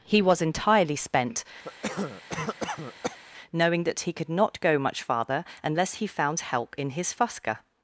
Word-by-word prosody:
He 210 0 +6
was 185 -3 +5
entirely 165 0 +4
spent, 125 -3 0 2.1
knowing 170 +1 +3
that 165 - 0
he 175 - -3
could 165 -1 -6
not 200 +7 +2
go 160 -4 +5
much 135 -1 -1
farther 130 +5 -1 0.2
unless 175 +4 +1
he 215 - -3
found 160 -4 0
help 120 - -3
in 140 -1 -2
his 175 +6 -2
fusca. 240 -1 -1
165 Hz, 145 wpm, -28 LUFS, 145-185 Hz, 2.1 s, He